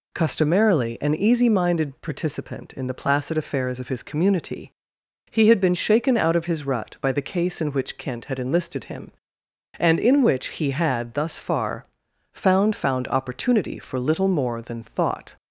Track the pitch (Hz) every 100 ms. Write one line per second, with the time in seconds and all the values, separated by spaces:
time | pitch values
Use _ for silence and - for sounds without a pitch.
0 | _ - 160 - 147 185 220 160 117 113
1 | 147 156 214 240 240 202 175 170 147 -
2 | - 139 151 - - 123 - - 127 123
3 | - 143 - 156 - 139 127 123 127 127
4 | - 151 185 190 - - - _ _ _
5 | _ _ _ - 220 226 185 180 - 220
6 | 262 233 160 165 165 160 139 123 - -
7 | 135 135 - 180 175 - 151 135 127 -
8 | - 120 - 131 127 170 - 127 - 139
9 | - _ _ _ _ _ _ - 170 165
10 | 226 285 240 131 - - 147 135 160 123
11 | 120 147 156 - - 143 107 120 - _
12 | _ _ _ - 190 185 208 208 143 131
13 | 123 135 - - - 233 - - - 127
14 | 127 160 190 170 123 117 113 117 110 -
15 | 156 - - - _